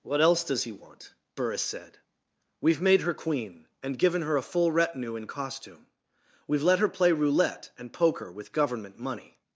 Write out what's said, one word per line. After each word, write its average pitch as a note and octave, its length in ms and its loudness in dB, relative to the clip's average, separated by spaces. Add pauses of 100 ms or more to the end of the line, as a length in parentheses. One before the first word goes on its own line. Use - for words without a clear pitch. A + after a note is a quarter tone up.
"What C#3+ 180 0
else E3+ 220 4
does B2+ 200 -2
he A#2 80 -6
want?" - 420 -16 (220)
Burris A#2 260 -2
said. F2 380 -10 (600)
"We've D3+ 220 0
made F#3+ 200 6
her D#3 120 -2
Queen A#2 540 -4 (160)
and C3+ 160 -4
given F3 240 2
her D3+ 140 0
a C3 40 2
full E3+ 300 0
retinue C3+ 440 -2
in A2 120 -8
costume; B2 600 -10 (600)
we've D3 160 0
let F3+ 160 4
her G3 100 2
play F3+ 220 4
roulette D3 640 0
and B2 160 -12
poker D#3+ 380 0
with G2+ 200 -10
Government A#2+ 460 -2
money. A#2+ 400 -8 (180)